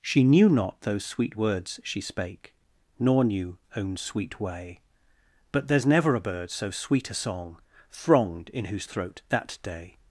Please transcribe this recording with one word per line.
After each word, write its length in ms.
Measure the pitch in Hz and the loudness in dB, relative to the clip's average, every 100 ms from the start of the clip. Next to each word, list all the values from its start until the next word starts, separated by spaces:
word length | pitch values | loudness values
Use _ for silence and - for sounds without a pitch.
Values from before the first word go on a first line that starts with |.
She 220 | - 143 | 2 4
knew 260 | 127 160 208 | 8 8 8
not 320 | 135 95 _ | 6 0 _
those 240 | - 104 | -4 -2
sweet 300 | - - 120 | -4 -4 -4
words 440 | 107 110 95 87 - | 0 0 0 -6 -12
she 180 | - 104 | -8 -8
spake, 520 | - - 90 - - _ _ _ _ _ | -8 -8 -8 -10 -20 _ _ _ _ _
Nor 240 | 123 131 | 2 4
knew 340 | 120 98 90 90 _ | 4 0 -4 -10 _
own 220 | 113 98 92 | -6 -6 -6
sweet 420 | - 107 92 - | -6 -6 -6 -8
way; 420 | 98 87 90 87 _ _ _ _ _ _ _ | -8 -8 -14 -18 _ _ _ _ _ _ _
But 160 | 139 135 | -4 0
there's 180 | 143 | 2
never 300 | 131 156 160 | 4 4 4
a 60 | 120 | 0
bird 280 | 98 90 87 | -4 -8 -8
so 220 | - 101 | -8 -8
sweet 380 | - - 135 - | -8 0 -2 0
a 40 | |
song 440 | - 120 90 85 82 _ _ _ | -8 -6 -6 -10 -16 _ _ _
Thronged 580 | - - 143 101 85 85 | -10 4 4 4 -8 -10
in 160 | 131 | -8
whose 200 | 92 101 | -6 -8
throat 360 | - 107 92 - _ | -6 -6 -6 -10 _
that 280 | 120 - - | -4 -4 -14
day! 380 | 95 82 87 _ _ | -12 -12 -14 _ _